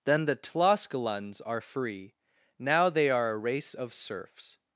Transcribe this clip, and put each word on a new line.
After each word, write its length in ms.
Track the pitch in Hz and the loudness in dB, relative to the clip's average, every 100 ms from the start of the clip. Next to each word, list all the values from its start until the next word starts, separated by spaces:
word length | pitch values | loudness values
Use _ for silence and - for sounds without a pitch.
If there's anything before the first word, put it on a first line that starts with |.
Then 200 | - 151 | 2 2
the 100 | 151 | 2
Tlascalans 1040 | 131 - 160 180 208 - 135 113 101 104 101 | -2 -4 2 4 4 0 -4 -4 -4 -8 -10
are 160 | 110 117 | -6 -6
free, 540 | - 139 123 98 98 _ _ _ _ _ | -6 -6 -6 -6 -14 _ _ _ _ _
now 320 | 131 156 180 | 2 4 4
they 200 | 156 143 | 4 4
are 220 | 127 117 | 4 2
a 60 | 107 | 0
race 360 | 117 139 - | -2 -2 -6
of 200 | - 123 | -8 -8
serfs. 640 | - - 95 - - - - _ | -6 -8 -8 -10 -14 -16 -16 _